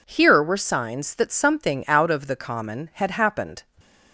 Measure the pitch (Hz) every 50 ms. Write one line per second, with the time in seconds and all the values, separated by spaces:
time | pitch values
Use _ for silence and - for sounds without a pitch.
0 | _ - - - 330 339 214 147 151 160 190 196 - - 185 139 120 110 117 135
1 | 147 - - - 233 - - - - 285 311 302 - 175 143 131 117 - 151 147
2 | 160 170 160 139 143 139 131 _ - - 117 113 110 107 107 127 160 160 _ -
3 | 202 185 170 - 220 208 - - 101 82 - - _ _ _ _ _ _ _ _
4 | _ _